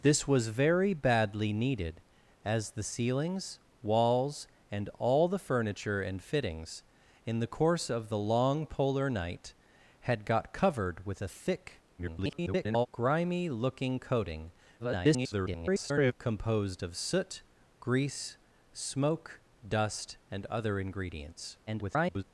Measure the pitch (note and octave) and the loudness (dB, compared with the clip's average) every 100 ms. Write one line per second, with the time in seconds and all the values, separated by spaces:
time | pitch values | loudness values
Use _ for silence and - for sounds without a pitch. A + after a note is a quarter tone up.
0 | C#3 D3+ - C3+ A2+ A2 D3 F3 G3 E3+ | 6 4 4 4 4 2 4 4 2 2
1 | C3+ A#2 G#2+ G#2 G#2+ G#2+ B2+ A#2+ D#2+ E2 | 4 4 4 2 0 2 0 0 -4 -6
2 | - _ _ _ G2 A2+ G#2+ - G2+ - | -20 _ _ _ -2 -2 -2 -6 -6 -2
3 | A#2 C3 D#3+ F#3+ - - _ _ G#2 A2 | 0 0 -2 -4 -8 -14 _ _ 0 4
4 | A#2 B2 C#3 D3 - _ _ G#2 G2+ - | 6 4 2 -4 -14 _ _ -6 -6 -2
5 | A#2 C#3 F3 F#3+ - B2+ G#2+ G2 G#2+ G2+ | 2 4 4 0 0 0 0 -4 -2 -2
6 | F#2+ F#2+ - D3+ A2 D#2+ D#2+ - _ _ | -2 -6 -2 -2 -2 -6 -10 -14 _ _
7 | _ _ - A2+ A#2 - D#3 E3+ - A#2 | _ _ -4 -2 -2 2 2 2 -2 -4
8 | A2 G#2+ G#2 A#2 C3 C#3+ D3+ - C#3 C3+ | -2 -2 2 4 4 2 -2 0 0 2
9 | C#3 A2+ E2+ - - - _ _ - _ | 0 0 -4 -6 -14 -20 _ _ -20 _
10 | - A#2 G#2 A2+ - - F#3+ C3+ F2+ E2+ | -2 -2 0 0 0 0 0 2 -4 -4
11 | F#2 F#2+ F#2+ - - F#3 - - _ - | -8 -8 -8 -6 -4 -4 -8 -20 _ -10
12 | F2 E2 F#2+ - E3+ F3+ G#2+ A2+ A#2+ - | -8 -4 -4 -2 -2 -2 0 0 0 0
13 | A#2+ D#3 F3 F3 F3 A2+ B2+ - C3 B2+ | 2 2 0 -2 -2 0 -2 -2 -4 -4
14 | - B2 F2+ D#2 D#2+ - - _ A#2+ G2 | 0 -2 0 -6 -10 -16 -20 _ -4 2
15 | G#2+ C3+ B2+ G#2 F2+ E2+ E2+ G3 - C#3+ | 4 4 0 -2 -2 -2 -2 -2 0 2
16 | C3 - B2+ G#2+ A2+ A2 G2+ F2+ F2+ F2 | 2 2 -2 -2 0 0 0 -4 -8 -6
17 | - F3+ - - - _ _ _ - B2+ | -2 -2 -2 -12 -18 _ _ _ 0 0
18 | C#3 - - - _ _ _ - - C3+ | 0 -4 -12 -14 _ _ _ -12 -6 0
19 | C#3+ D#3+ - - _ _ G2+ G#2+ G#2+ - | 0 0 -6 -20 _ _ -2 0 0 -2
20 | - - _ G2 G2 A2+ A2 G2 F#2+ F#2+ | -12 -16 _ -10 -4 -2 0 0 -2 -4
21 | F2+ E2 D2 - - - - G#2+ G2 D3 | -6 -6 -12 -12 -14 -12 -6 -4 -2 0
22 | F3 G3 - | 0 -2 -6